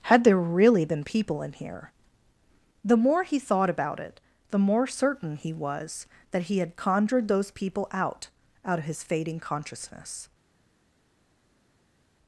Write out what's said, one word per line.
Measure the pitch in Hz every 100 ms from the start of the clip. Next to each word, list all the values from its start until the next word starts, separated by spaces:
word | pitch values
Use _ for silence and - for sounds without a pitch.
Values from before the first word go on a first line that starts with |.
Had | - 240
there | 240 190
really | 170 170 220 214
been | 156 156
people | 147 220 208 151
in | 143
here? | 135 - 90 - _ _ _ _ _ _ _ _ _
The | 196 233
more | 247 330
he | 359 285
thought | - 190 190
about | 165 143 -
it, | - - _ _ _
the | 202
more | 196 220 254
certain | - 262 269 160
he | 151 160
was | 160 143 147 160 - - - _
that | 185
he | 170 196
had | 170
conjured | - 202 190 208 254 214
those | 196 202
people | - 190 202 -
out | 190 165 - - _ _ _
out | - 175
of |
his | 151 151
fading | - 160 160 160
consciousness. | - 147 151 - - - - - - _ _ _ _ _ _ _ _ _ _ _ _ _ _ _ _ _ _ _